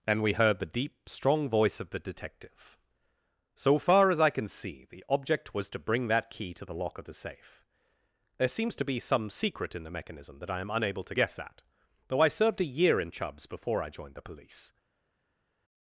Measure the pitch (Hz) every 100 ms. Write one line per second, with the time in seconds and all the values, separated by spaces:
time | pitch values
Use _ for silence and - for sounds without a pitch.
0 | - 107 107 101 113 95 85 120 139 _
1 | - - 135 156 143 107 110 - 92 92
2 | - 90 85 _ - _ - _ _ _
3 | _ _ _ _ _ - - 147 - 190
4 | 190 160 156 135 107 - 101 67 65 92
5 | - 139 135 151 - 101 - - 78 117
6 | 120 113 - - 95 85 - 82 87 -
7 | 82 - - - - _ _ _ _ _
8 | _ _ _ _ 131 - 226 - 135 127
9 | - 123 107 - 214 - 87 87 80 85
10 | - 76 73 71 87 92 98 110 110 95
11 | 92 127 113 - 69 - _ _ _ _
12 | _ 131 156 - 220 196 165 127 175 110
13 | 85 - 78 71 - 92 - 107 78 -
14 | 73 69 - 78 - - - _ _ _
15 | _ _ _ _ _ _ _ _